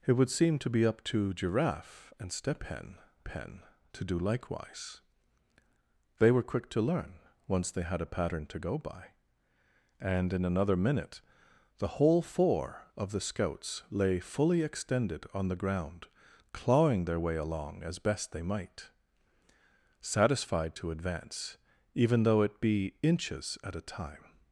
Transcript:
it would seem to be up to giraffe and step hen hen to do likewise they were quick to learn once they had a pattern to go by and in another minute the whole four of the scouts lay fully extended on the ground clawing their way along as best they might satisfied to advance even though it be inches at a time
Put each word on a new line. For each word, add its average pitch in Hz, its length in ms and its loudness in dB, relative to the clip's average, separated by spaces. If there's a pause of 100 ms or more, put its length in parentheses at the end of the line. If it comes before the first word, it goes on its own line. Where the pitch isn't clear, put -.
it 131 60 6
would 127 180 6
seem 165 280 4
to - 100 -2
be 117 140 4
up 110 220 0
to 101 260 0
giraffe 95 880 -2
and 92 140 -10
step - 300 -6
hen - 340 -12 (300)
hen - 340 -10 (320)
to - 100 -10
do 90 160 -2
likewise - 840 -6 (1120)
they 113 140 8
were 123 200 2
quick - 200 -4
to - 100 0
learn 135 380 -2 (280)
once 92 240 0
they 90 120 -4
had 85 180 -4
a 82 60 -4
pattern 85 400 -4
to - 120 -12
go 101 200 -4
by - 320 -14 (920)
and 92 320 0
in 90 120 0
another 92 320 4
minute 107 440 0 (580)
the - 200 -4
whole 160 240 6
four 120 720 0
of 98 140 -4
the 104 100 -2
scouts - 720 -4
lay 95 280 2
fully 160 440 0
extended 120 720 -4
on 95 140 0
the 90 120 -2
ground 87 460 -4 (460)
clawing 127 520 4
their 85 140 0
way 82 160 0
along 80 480 -6
as 85 160 -8
best - 320 -2
they 85 100 -8
might 92 480 -6 (1120)
satisfied 98 760 2
to 82 180 -6
advance - 640 -8 (360)
even 117 300 4
though 110 180 6
it 104 200 0
be 104 420 2
inches - 600 0
at 92 100 -8
a 82 60 -6
time - 580 -12 (120)